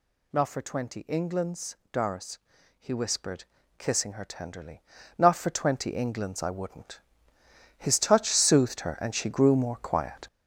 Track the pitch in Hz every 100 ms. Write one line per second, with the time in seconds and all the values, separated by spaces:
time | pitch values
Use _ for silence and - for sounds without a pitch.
0 | _ _ _ 147 139 143 - 139 123 -
1 | - 160 175 180 175 175 - - _ 127
2 | 107 92 - - _ _ _ _ - 123
3 | 113 - 95 92 - _ _ _ - 120
4 | 104 104 98 - 87 92 80 - _ -
5 | - - 175 170 170 - 151 131 - -
6 | 120 113 98 92 85 92 95 - - -
7 | _ _ _ _ _ - - _ 147 -
8 | - 220 - - - 147 123 - 87 76
9 | 113 - 107 117 139 135 120 117 - 85
10 | 64 - - _